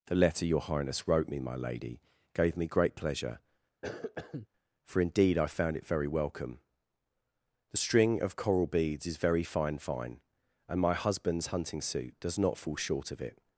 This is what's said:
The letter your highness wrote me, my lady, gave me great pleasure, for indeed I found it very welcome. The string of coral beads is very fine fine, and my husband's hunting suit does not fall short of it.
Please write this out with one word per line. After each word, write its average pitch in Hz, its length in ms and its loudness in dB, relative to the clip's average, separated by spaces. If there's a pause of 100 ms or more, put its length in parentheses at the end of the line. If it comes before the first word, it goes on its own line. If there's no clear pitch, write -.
The 87 80 0
letter 87 300 4
your 80 160 2
highness 71 460 -4
wrote 82 220 4
me, 71 100 -4
my 64 160 -6
lady, 60 460 -8 (320)
gave 85 240 2
me 85 80 0
great 87 300 2
pleasure, 71 440 -4 (1400)
for - 180 2
indeed 87 340 4
I 78 100 2
found 80 300 -2
it - 100 -8
very 76 220 0
welcome. 73 520 -4 (1080)
The - 80 -6
string 113 460 4
of 98 140 -4
coral 92 300 2
beads 78 400 0
is 82 100 -6
very 85 280 2
fine 76 340 -2
fine, 62 420 -8 (480)
and 90 120 -2
my 87 140 4
husband's 85 540 -2
hunting 82 340 -4
suit - 380 -6
does 87 180 -4
not 98 200 2
fall - 180 -6
short 69 340 -4
of - 100 -10
it. - 180 -8 (200)